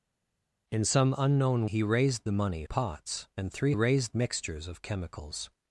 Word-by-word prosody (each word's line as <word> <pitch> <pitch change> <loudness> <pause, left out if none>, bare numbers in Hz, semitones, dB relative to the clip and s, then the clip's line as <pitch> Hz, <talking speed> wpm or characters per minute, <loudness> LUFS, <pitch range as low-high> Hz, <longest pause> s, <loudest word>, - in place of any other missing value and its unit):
In 110 -1 -1
some 130 +4 +5
unknown 135 -5 +3
he 110 +1 -1
raised 115 +2 +2
the 105 - -1
money 100 -6 -1
pots - - -4
and 95 -1 -4
three 140 +7 +1
raised 125 -1 +2
mixtures 85 -9 -2
of 90 -1 -12
chemicals. 85 -7 -7
110 Hz, 145 wpm, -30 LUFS, 95-130 Hz, -, some